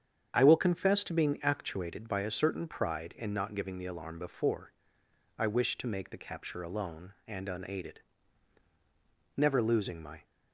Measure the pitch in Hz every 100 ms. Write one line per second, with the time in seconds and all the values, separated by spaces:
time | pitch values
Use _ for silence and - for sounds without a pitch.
0 | _ _ _ 113 139 160 180 170 190 196
1 | - 165 147 139 143 143 - 98 85 95
2 | 113 101 104 - 160 165 170 - 92 78
3 | 82 - 110 104 98 98 95 92 90 85
4 | 80 82 90 - 143 85 90 _ _ _
5 | _ _ _ - 110 110 120 - 127 98
6 | 95 95 - 82 - 87 87 104 92 80
7 | 92 - - 98 98 90 92 98 78 -
8 | _ _ _ _ _ _ _ _ _ _
9 | _ _ _ - 147 135 113 117 92 82
10 | 78 80 _ _ _